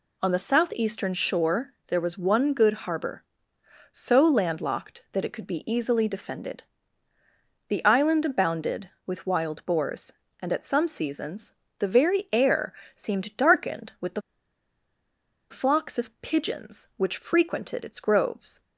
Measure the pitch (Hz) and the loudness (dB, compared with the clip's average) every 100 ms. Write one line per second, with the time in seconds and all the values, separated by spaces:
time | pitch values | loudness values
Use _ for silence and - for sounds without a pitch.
0 | _ _ 190 180 - 277 349 - 220 - | _ _ 0 0 2 2 2 -2 -4 -2
1 | 190 185 - 180 160 190 269 _ _ 180 | -4 -2 -2 0 2 0 -4 _ _ -2
2 | 170 180 180 220 285 262 214 208 - 165 | -2 -2 2 2 2 4 2 2 -6 -6
3 | - - _ _ _ _ _ - - - | -6 -10 _ _ _ _ _ -20 -16 -8
4 | - 247 320 262 175 160 156 120 - - | 4 6 6 4 0 -2 -4 -4 -6 -20
5 | _ 196 165 - - 170 - 233 233 233 | _ -4 -4 -8 -6 -6 -2 -2 0 2
6 | 220 190 - 135 - - _ _ _ _ | 0 -2 -6 -8 -8 -10 _ _ _ _
7 | _ _ _ _ _ _ _ - 202 247 | _ _ _ _ _ _ _ 2 4 4
8 | 302 320 302 262 175 165 156 92 190 _ | 4 2 2 2 2 0 -2 -4 -8 _
9 | - 180 - 175 160 156 - 170 143 - | -8 -6 -2 -2 -2 -6 -2 0 0 -4
10 | - _ _ _ 175 170 - 277 330 - | -10 _ _ _ -4 -4 0 0 0 -2
11 | 151 143 147 190 - _ _ _ 196 220 | -4 -4 -8 -8 -12 _ _ _ 2 4
12 | 320 381 - 220 262 160 - - - - | 4 0 0 2 2 2 -2 -12 -20 -10
13 | - 196 202 - 285 349 - - - _ | -4 -4 -4 2 4 4 2 -8 -12 _
14 | 180 208 - _ _ _ _ _ _ _ | -6 -6 -8 _ _ _ _ _ _ _
15 | _ _ _ _ _ - 262 302 311 - | _ _ _ _ _ -4 0 0 0 -6
16 | 240 _ - 320 320 - - - - - | -6 _ -2 -2 -2 -8 -10 -14 -16 -2
17 | 190 - - 339 339 - - - - - | -2 -2 0 2 2 -2 -6 -8 -8 -6
18 | - 208 147 - - - _ | 2 2 2 -4 -12 -12 _